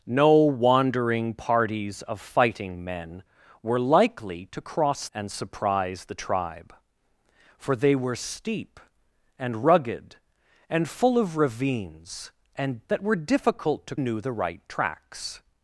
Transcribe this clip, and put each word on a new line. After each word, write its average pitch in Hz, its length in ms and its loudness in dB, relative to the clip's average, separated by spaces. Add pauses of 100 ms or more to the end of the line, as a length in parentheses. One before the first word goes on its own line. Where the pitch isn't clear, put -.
No 143 300 6
wandering 123 1000 4
parties 110 640 0
of 107 180 -8
fighting 98 640 0
men 87 380 -8 (400)
were 117 180 0
likely 123 680 2
to - 120 -12
cross 147 560 -2
and 101 180 -6
surprise 95 720 -2
the 98 100 -12
tribe, 85 600 -6 (840)
for - 180 -2
they 139 200 4
were 127 200 -2
steep - 640 -8 (600)
and 123 280 -4
rugged 131 520 2 (520)
and 165 200 0
full 247 280 0
of 190 200 0
ravines 113 960 -4 (240)
and 135 320 -6
that 208 140 -2
were 214 140 0
difficult 160 720 -2
to 135 120 -8
knew 113 220 -2
the 131 100 -6
right 90 380 -4
tracks. - 720 -6 (220)